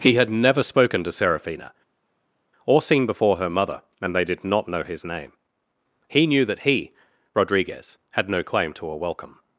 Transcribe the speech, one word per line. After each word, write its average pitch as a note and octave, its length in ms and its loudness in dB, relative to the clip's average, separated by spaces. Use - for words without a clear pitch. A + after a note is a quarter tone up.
He B2 140 6
had A#2+ 160 2
never B2+ 320 2
spoken A#2+ 400 0
to E2+ 80 -4
Serafina, E2 600 -4
or C#3+ 160 4
seen C#3+ 240 2
before G#2 340 2
her F2+ 120 -2
mother, F2 320 -2
and F#2 140 -4
they F2+ 100 2
did F2 200 -4
not G2+ 240 0
know E2+ 160 -4
his E2+ 200 -10
name; E2+ 280 -10
he D#3+ 200 4
knew C#3 180 2
that G2+ 140 -4
he, C3+ 320 0
Rodriguez, F#2+ 640 -2
had G2+ 180 -2
no F2+ 140 0
claim F2 300 -4
to - 140 -10
a D#2 80 -8
welcome. D#2+ 440 -8